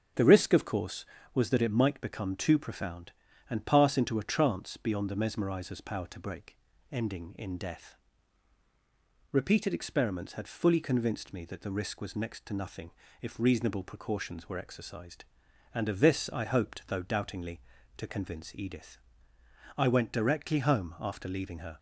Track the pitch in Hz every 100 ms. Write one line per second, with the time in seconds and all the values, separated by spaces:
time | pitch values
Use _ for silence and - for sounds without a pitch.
0 | _ - 120 202 - 170 - 104 95 -
1 | - - - 135 113 123 117 107 139 143
2 | 107 - 95 95 - 156 - - 95 87
3 | 87 _ _ _ _ 113 - 143 143 139
4 | 117 110 - - 147 92 - - 113 104
5 | 101 101 110 110 98 95 90 95 - 101
6 | 87 - 98 87 - _ _ _ _ 135
7 | 110 92 85 - 98 90 92 82 - -
8 | _ _ _ _ _ _ _ _ _ _
9 | _ _ _ 139 139 214 196 175 - 156
10 | 113 92 - - 98 - 175 165 - 127
11 | 117 - - 95 82 92 104 98 101 -
12 | 98 104 113 - - 101 92 - 85 _
13 | - - 120 - 120 120 113 98 92 104
14 | - 104 - 87 - 90 - - - 85
15 | 87 - - _ _ _ _ 120 107 98
16 | 151 - - 135 110 127 101 - - 95
17 | 92 107 101 95 85 82 - - - -
18 | - 107 92 80 78 - 95 82 - -
19 | _ _ - _ _ - - - 135 123
20 | 113 120 110 117 - 151 127 123 85 -
21 | 104 - 92 95 92 82 82 80